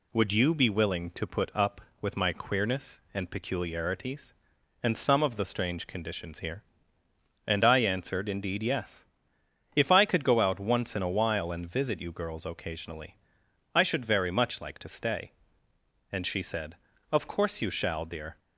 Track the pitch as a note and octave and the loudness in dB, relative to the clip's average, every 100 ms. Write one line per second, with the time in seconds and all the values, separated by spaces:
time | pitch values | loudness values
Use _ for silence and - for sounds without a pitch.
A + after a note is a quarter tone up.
0 | _ A2+ G#2 G#2 C#3 D#3 B2 G#2 G#2+ F2 | _ 2 4 4 4 4 2 4 2 2
1 | E2+ - G#2 - F#2 - G2+ - - _ | -4 -6 -4 -2 -2 2 0 -2 -20 _
2 | G#2 G2 F2+ E2+ - G2 G#2+ C3+ - - | -6 0 0 -2 -4 -2 0 -2 -6 -18
3 | _ G2+ F2+ G2 - F2+ F2 E2 E2+ F#2 | _ -6 -4 -8 -4 -4 -2 -2 -4 -4
4 | B2+ C#3+ - _ _ _ _ _ A#2+ A2+ | -6 -10 -14 _ _ _ _ _ 0 2
5 | - C#3 D3+ A2 G2 - F2+ F2 - F2+ | 4 4 4 0 -4 -2 -2 -4 -8 -8
6 | E2+ - E2 D#2 D#2+ D#2+ _ _ _ _ | -8 -10 -12 -8 -8 -10 _ _ _ _
7 | _ _ _ _ - G2+ A2+ B2+ G#2+ F#2+ | _ _ _ _ -2 4 6 6 2 0
8 | - F#2+ G#2 G2 G2 G2+ A2+ C#3 D3+ - | -2 -4 -2 -4 -4 -2 -2 -4 -6 -18
9 | _ _ _ _ _ _ _ - C#3 F#3 | _ _ _ _ _ _ _ 0 6 6
10 | G#3 E3+ C3 A#2 G2 F#2+ G2 A#2+ A#2+ G#2 | 6 2 4 4 4 2 2 0 0 -2
11 | F2+ G2 A2+ G#2 E2+ E2+ F2 B2+ C3+ F2 | 0 2 2 2 0 -4 -4 -4 -2 -4
12 | F2 E2 E2 D#2+ F2 E2 - E2 - D#2+ | -6 -6 -6 -6 -8 -8 -10 -10 -10 -12
13 | D#2 _ _ _ _ _ _ E3+ F#3 D#3 | -14 _ _ _ _ _ _ 0 2 0
14 | A2+ G#2 F2+ G2 A#2+ - D2 - - - | 2 2 2 2 0 -2 -10 -10 -12 -6
15 | A#2+ G#2 - _ _ _ _ _ _ _ | -4 -4 -8 _ _ _ _ _ _ _
16 | _ G2 F#2 G2 F#2 E2+ D#2 - _ _ | _ -6 -2 -4 -4 -6 -8 -14 _ _
17 | _ D3+ - - G3+ - G2+ - F#2+ D#2+ | _ -2 0 0 0 0 -2 0 -2 -2
18 | D#2+ D#2+ D2+ - _ | -6 -8 -10 -14 _